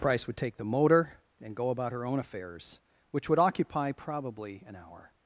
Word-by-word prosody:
Price 125 -4 +2
would 120 - -7
take 130 -4 -4
the 115 - -8
motor 150 +7 +5 0.2
and 110 -1 -13
go 120 +3 -1
about 125 -1 -2
her 120 0 -5
own 135 +2 0
affairs, 90 - -8 0.3
which 145 +1 -4
would 155 - +5
occupy 165 -5 +3
probably 120 -10 -8
an 105 - -16
hour. 85 -1 -20
125 Hz, 195 wpm, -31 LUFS, 110-145 Hz, 0.3 s, motor